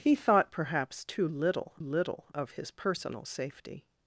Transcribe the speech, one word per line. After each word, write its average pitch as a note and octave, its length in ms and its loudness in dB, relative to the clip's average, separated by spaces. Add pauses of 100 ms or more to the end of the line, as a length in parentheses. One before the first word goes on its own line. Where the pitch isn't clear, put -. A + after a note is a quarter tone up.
He D4 140 6
thought G#3 340 4
perhaps D3 560 -4
too F#3 220 0
little D#3+ 500 -2
little D#3 580 -2
of C#3+ 160 -4
his - 180 -10
personal - 560 -4
safety. - 600 -10 (200)